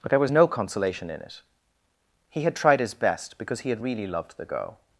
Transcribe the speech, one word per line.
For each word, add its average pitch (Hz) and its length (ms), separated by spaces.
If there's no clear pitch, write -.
But - 100
there 139 100
was 139 120
no 156 180
consolation 95 600
in 78 120
it. - 200
He 151 140
had 165 120
tried 143 240
his 117 140
best - 440
because 117 240
he 131 100
had 113 120
really 113 260
loved 85 280
the 82 100
girl. 62 360